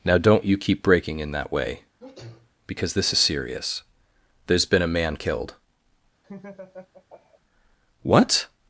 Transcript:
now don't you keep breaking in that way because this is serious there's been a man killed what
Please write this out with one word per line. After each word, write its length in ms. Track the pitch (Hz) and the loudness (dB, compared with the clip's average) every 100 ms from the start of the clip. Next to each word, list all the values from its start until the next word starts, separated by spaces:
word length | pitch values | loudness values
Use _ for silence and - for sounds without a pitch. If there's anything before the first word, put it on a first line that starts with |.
now 140 | 90 90 | 4 4
don't 280 | 104 107 | 6 4
you 120 | 98 98 | 4 0
keep 240 | - 92 | 0 0
breaking 380 | - 120 - 78 | 4 2 2 -8
in 120 | 76 | -6
that 200 | 73 71 | -6 -4
way 300 | 73 62 - _ _ 254 - 117 - _ _ - | -4 -4 -8 _ _ -20 -18 -18 -20 _ _ -14
because 280 | - 85 | -6 -2
this 200 | - - | -2 0
is 80 | - | 0
serious 640 | - 73 62 62 - - _ _ _ _ _ _ - | 0 0 -4 -8 -8 -10 _ _ _ _ _ _ 0
there's 180 | 90 | 0
been 180 | - 95 | 4 2
a 40 | 87 | 2
man 300 | 85 82 | 0 -2
killed 400 | 76 - 76 - - _ _ _ _ _ _ _ 196 196 196 185 185 185 190 _ 254 _ _ _ _ _ _ _ _ | -4 -4 -4 -6 -14 _ _ _ _ _ _ _ -18 -18 -18 -20 -20 -20 -20 _ -20 _ _ _ _ _ _ _ _
what 460 | - 117 240 - - _ | 2 4 4 0 -4 _